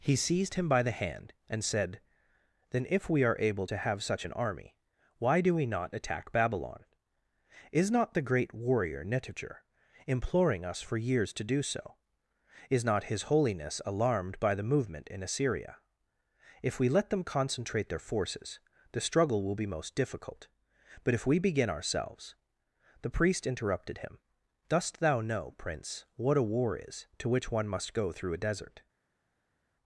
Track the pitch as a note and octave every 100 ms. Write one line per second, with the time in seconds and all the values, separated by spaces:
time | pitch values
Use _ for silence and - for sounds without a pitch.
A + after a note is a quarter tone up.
0 | - C3 - F3+ F#3+ - E3+ B2+ B2 -
1 | F#2 G#1+ - _ _ A2 - A2 F#2 F#2
2 | _ _ _ _ _ _ _ B2+ B2+ F#3+
3 | - D#3 A#2+ - G#2+ G2 F#2+ G2+ A#2+ G2+
4 | - G2 F2 - A#2 D2+ G1+ _ _ _
5 | _ _ A#2 E3+ F3+ E3+ B2+ G2 F2 G#2+
6 | - D2 - A#2 A2+ G2+ B1 - _ _
7 | _ _ _ _ _ - - D3+ G3 A#3+
8 | A3+ F3 B2 B2+ - A2+ A#2+ B2+ F2 C#2
9 | F2 B2+ - F#2+ - - _ _ _ -
10 | - B2+ - F3 F3+ F#2+ F2 F2+ - A#2
11 | A#2+ B2+ F#2+ - G#2+ C#3 C3+ - - -
12 | _ _ _ _ _ - - B2+ A#2 G#2
13 | - G#2 - D3+ C3+ F2+ D2 - - G2+
14 | A#2+ A2 F#2 - G#2+ G2 G#2+ D3 A2 D#2
15 | - G2 F#2 - C#3 F2+ - - _ _
16 | _ _ _ _ - - C3 - B2 E3
17 | - G3+ F3 C#3+ C3+ - A#2 A2+ G2 E2
18 | - A2 E2+ - - - _ _ _ A#2
19 | - E3 E3 G#2+ G2 G2+ G#2 D#2+ - -
20 | B2+ - - - - _ _ _ _ -
21 | - A#2 B2 E3+ F#3+ C#3+ A2+ D2+ - F2
22 | - - - - _ _ _ _ _ -
23 | A#2+ - E3+ F3+ - B2 G#2 F#2 - -
24 | - - _ _ _ _ _ D#3+ - -
25 | D#3+ B2+ A2 A2 C2 - - D#2 - -
26 | - - A#2+ D3 A2 A#2 A#2+ D#2+ G1+ -
27 | - _ A#2 B2+ - A2+ G#2+ F#2 - -
28 | G2 - F#2 E2 G#2+ G2+ - - _ _
29 | _ _ _ _ _ _ _ _